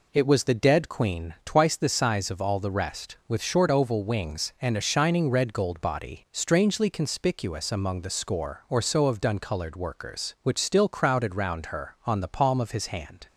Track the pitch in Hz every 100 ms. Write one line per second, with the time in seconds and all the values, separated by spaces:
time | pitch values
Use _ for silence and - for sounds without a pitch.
0 | _ 147 135 139 - 113 135 156 160 -
1 | 113 85 82 - - 151 156 - 143 -
2 | 123 104 95 92 98 101 101 95 85 -
3 | - - _ 113 - 180 180 139 127 110
4 | 98 117 78 76 - _ 127 107 - -
5 | 160 175 156 127 127 107 90 85 87 76
6 | - - _ - - 170 208 - 208 -
7 | 151 - 180 - 98 76 - 104 98 92
8 | 90 - - 90 71 - _ 123 - 156
9 | 139 110 123 101 - 95 80 87 87 -
10 | - - - - 131 127 - 196 208 -
11 | 147 127 113 92 95 82 82 78 69 -
12 | - 107 90 - 135 131 117 110 - 92
13 | 76 92 -